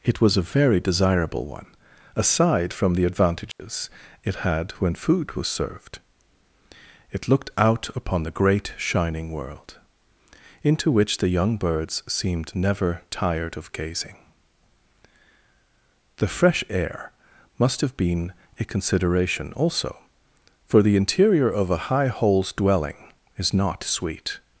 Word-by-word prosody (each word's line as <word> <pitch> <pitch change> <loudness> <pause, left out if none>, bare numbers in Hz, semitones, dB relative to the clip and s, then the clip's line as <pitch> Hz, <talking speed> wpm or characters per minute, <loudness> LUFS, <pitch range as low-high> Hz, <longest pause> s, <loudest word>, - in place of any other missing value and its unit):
It 120 - 0
was 110 -3 +5
a 95 - +3
very 120 +2 +3
desirable 90 -2 +1
one, - - -13 0.5
aside 85 +1 +3
from 95 -3 +1
the 90 0 +2
advantages 90 -1 -2 0.3
it - - -4
had 80 +5 -2
when 90 -4 -1
food - - 0
was - - -3
served; - - -6 1.1
it - - -7
looked 135 +2 +2
out 110 +2 +2
upon 95 -9 -3
the 80 0 -8
great 100 +1 +2
shining 80 -1 -2
world, 75 -5 -11 0.9
into 155 +2 +3
which 105 -3 +3
the 90 - +1
young 90 +6 +1
birds 80 -6 -2
seemed 80 -5 -3
never 95 -2 -1
tired 85 -3 -3
of - - -12
gazing. 80 +2 -6 2.0
The - - +1
fresh 175 -1 +3
air 90 -6 -5 0.5
must 125 +2 +2
have 135 -3 -1
been 85 -2 -2 0.3
a - - -2
consideration 90 0 0
also, - - -1 0.7
for 110 - +7
the 105 -1 +4
interior 155 - +4
of 100 -4 -1
a 90 +7 -1
high 135 +1 +3
hole's 100 -6 +2
dwelling 95 -8 -1 0.2
is - - 0
not 95 -3 0
sweet. - - -3
95 Hz, 130 wpm, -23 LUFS, 85-110 Hz, 2.0 s, for